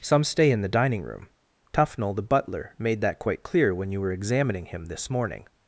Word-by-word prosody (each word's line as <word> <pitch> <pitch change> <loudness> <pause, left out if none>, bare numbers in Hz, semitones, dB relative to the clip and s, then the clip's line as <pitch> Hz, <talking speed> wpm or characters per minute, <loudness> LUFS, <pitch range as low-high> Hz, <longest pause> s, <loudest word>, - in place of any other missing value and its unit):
"Some 150 0 +4
stay 150 0 +5
in 120 -6 +3
the 100 - -1
dining 115 -1 +2
room. - - -13 0.4
Tufnell, 120 -10 +1
the 110 - -3
butler, 135 +6 0
made 110 -1 -1
that - - 0
quite - - -3
clear - - +3
when 95 +2 -5
you 100 0 -3
were 95 -1 -1
examining 100 0 -1
him 85 -1 -11
this 85 +9 -7
morning." 125 -4 -3
110 Hz, 210 wpm, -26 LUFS, 95-130 Hz, 0.4 s, stay